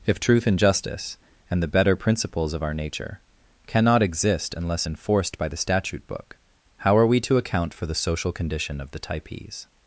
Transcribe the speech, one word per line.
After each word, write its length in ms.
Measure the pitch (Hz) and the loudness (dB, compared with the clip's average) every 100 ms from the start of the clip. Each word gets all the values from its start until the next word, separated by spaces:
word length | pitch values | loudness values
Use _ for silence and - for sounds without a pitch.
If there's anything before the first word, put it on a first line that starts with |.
If 140 | - 98 | 0 0
truth 280 | - 120 113 | 4 4 4
and 100 | 90 | 4
justice, 600 | 101 95 - - - - _ _ _ | 4 2 -4 -10 -12 -14 _ _ _
and 120 | 90 | -2
the 60 | 82 | 2
better 280 | 95 95 | 2 4
principles 580 | 90 - 110 - - 78 | 2 0 0 -2 -4 -4
of 100 | 80 | -2
our 100 | 78 | -4
nature, 480 | 78 78 - - - _ _ _ _ - | -4 -6 -8 -12 -14 _ _ _ _ -4
cannot 360 | 113 117 120 | 2 4 4
exist 520 | 101 80 110 85 - - | 4 2 0 0 -2 -6
unless 320 | 85 85 82 | -4 -2 -4
enforced 520 | 80 - 104 87 - | -6 0 2 2 -4
by 100 | 78 | -6
the 80 | 80 | -4
statute 500 | - 92 - 69 - | 0 0 -2 -10 -10
book, 300 | - - - _ _ _ _ | -12 -12 -20 _ _ _ _
how 180 | 98 104 | 4 6
are 100 | 113 | 6
we 140 | 123 | 4
to 140 | - 127 | 4 0
account 380 | - 90 85 | 2 -2 -2
for 120 | - 82 | -4 -6
the 100 | 82 | -4
social 360 | - 82 90 | -2 -2 -4
condition 480 | - 82 78 - 73 | -4 -4 -4 -6 -8
of 120 | 69 | -8
the 80 | 69 | -12
Typees? 680 | - 80 - 87 - - - _ | -8 -8 -8 -14 -12 -16 -18 _